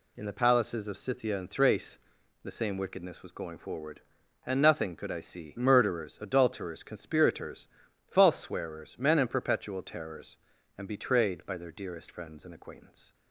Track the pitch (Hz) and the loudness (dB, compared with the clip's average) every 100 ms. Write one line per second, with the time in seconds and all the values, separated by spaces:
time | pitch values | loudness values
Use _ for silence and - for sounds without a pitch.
0 | _ - 107 - 123 120 113 117 104 95 | _ -8 -8 2 6 6 4 -2 -4 -4
1 | - 123 110 98 87 - 135 101 - - | -4 -2 -2 -2 -2 4 4 4 -2 -16
2 | _ _ _ _ - - 110 95 95 92 | _ _ _ _ -12 -4 -2 0 -2 -4
3 | 90 87 87 - 90 82 - 85 78 76 | -8 -10 -14 -8 -8 -6 -6 -6 -6 -12
4 | _ _ _ _ - 131 151 151 98 87 | _ _ _ _ -2 4 4 4 -2 -4
5 | 98 87 - 90 78 113 127 131 107 85 | -6 -6 -6 -10 -10 0 6 6 6 0
6 | 76 - 101 135 127 - 90 80 - 107 | -8 -10 0 4 4 2 -8 -8 -10 -14
7 | - 156 147 - 78 73 - _ _ _ | -4 2 2 2 -10 -12 -18 _ _ _
8 | _ - 190 - - 95 82 78 78 - | _ 6 6 4 -6 -4 -4 -8 -14 -2
9 | 135 160 127 127 - 113 - 95 - 90 | 2 2 2 0 0 -2 -2 -8 -8 -10
10 | 80 78 71 - _ _ _ - 101 101 | -8 -10 -14 -18 _ _ _ -12 -8 -8
11 | - 123 107 87 - 92 85 85 95 85 | 0 2 2 -2 -8 -8 -8 -8 -8 -8
12 | - - 80 78 90 85 - 69 - - | -10 -12 -10 -12 -14 -14 -14 -16 -18 -20
13 | - _ _ | -20 _ _